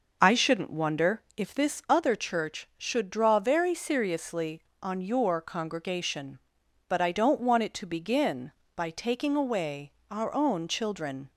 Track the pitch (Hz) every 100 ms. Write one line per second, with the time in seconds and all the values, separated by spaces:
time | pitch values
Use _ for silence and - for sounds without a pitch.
0 | _ _ 185 240 - 170 - 156 156 156
1 | 170 220 _ - 196 - 285 - - 302
2 | 294 214 - 175 156 - - _ - 247
3 | 190 214 220 214 196 311 359 339 - 285
4 | 202 165 - 170 160 160 _ _ 190 185
5 | 185 254 208 165 - 175 160 165 175 180
6 | 170 156 135 135 _ _ _ _ _ 180
7 | 175 175 233 302 247 233 214 - 175 165
8 | 175 262 262 131 127 _ _ - 165 -
9 | 233 247 294 294 269 214 156 143 143 _
10 | _ 214 226 - 233 180 165 - 214 190
11 | 151 135 135